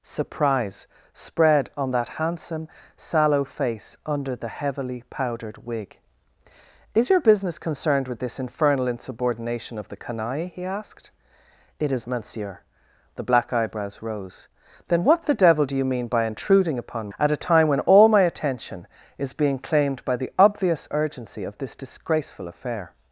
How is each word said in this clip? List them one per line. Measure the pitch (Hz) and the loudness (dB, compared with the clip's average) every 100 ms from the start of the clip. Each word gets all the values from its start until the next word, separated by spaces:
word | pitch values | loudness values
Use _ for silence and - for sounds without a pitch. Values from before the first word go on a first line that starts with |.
Surprise | - - 143 - 147 135 104 - - _ _ | -6 -6 -6 -2 0 0 -2 -8 -14 _ _
spread | - - - 156 151 127 | -10 -6 2 4 4 2
on | - 131 | -4 -2
that | 123 117 - | 0 -2 -4
handsome, | 160 170 - 160 160 - - | -4 -4 -8 -8 -8 -16 -20
sallow | - - 165 151 143 | -10 0 2 4 2
face | 135 - 131 113 - - | 0 -2 -4 -2 -8 -8
under | - 143 135 | -4 -4 -4
the | 123 113 | -6 -8
heavily | - 143 135 127 123 - | -4 -4 -4 -6 -8 -10
powdered | - 127 117 110 107 | -4 -4 -4 -8 -10
wig. | 120 117 98 - _ _ _ _ _ - - _ _ | -6 -6 -8 -16 _ _ _ _ _ -20 -20 _ _
"Is | 220 247 | 0 4
your | 370 | 4
business | 226 208 190 - | 6 4 2 -4
concerned | 165 143 160 139 131 | -4 -2 0 0 0
with | 117 | -4
this | 123 - | -6 -4
infernal | 127 - 147 139 127 | -8 0 2 2 0
insubordination | 120 - 117 123 117 117 120 - 110 | -4 -8 -2 -2 -2 -4 -6 -6 -8
of | 101 | -10
the | 104 | -12
canaille?" | - 113 113 139 180 | -8 -6 -4 -4 -6
he | 180 | -8
asked. | 180 202 214 - - _ _ _ _ _ _ _ | -8 -6 -10 -16 -20 _ _ _ _ _ _ _
"It | 147 | -2
is | 127 120 | -2 -4
monsieur." | 123 - 113 101 92 _ _ _ _ _ - | -6 -6 -8 -8 -10 _ _ _ _ _ -10
The | |
black | 117 123 - | 2 2 2
eyebrows | 120 110 110 101 - | -2 -2 -4 -6 -6
rose. | 113 107 95 - - _ _ - _ | -8 -6 -8 -14 -20 _ _ -20 _
"Then | 175 196 | 0 4
what | 330 - | 2 2
the | |
devil | 247 180 151 | 4 6 6
do | 139 135 | 2 0
you | 131 | 0
mean | 127 120 | -2 0
by | 120 113 | 0 0
intruding | 107 - 196 175 127 | -2 4 4 4 -2
upon | - 117 107 - | -6 -8 -8 -2
at | 147 | 0
a | 147 - | 0 4
time | 165 156 | 4 4
when | 135 | 2
all | - 196 220 | 6 8 8
my | 214 | 6
attention | 180 - 147 127 - - 90 - - - | 2 0 -4 -4 -8 -10 -12 -20 -20 -8
is | 135 | -6
being | - 147 135 | 0 0 0
claimed | - 156 143 135 | 0 2 2 -2
by | - 123 | -2 -2
the | 127 - | -2 6
obvious | 208 202 180 160 - | 4 6 -2 -2 -2
urgency | 151 156 127 117 - | -2 -2 -6 -12 -8
of | 95 - | -8 -8
this | 135 | -10
disgraceful | - 131 - - 156 - - 87 | -8 -10 -10 -2 -2 -2 -10 -12
affair?" | - 123 113 87 _ _ | -8 -6 -6 -8 _ _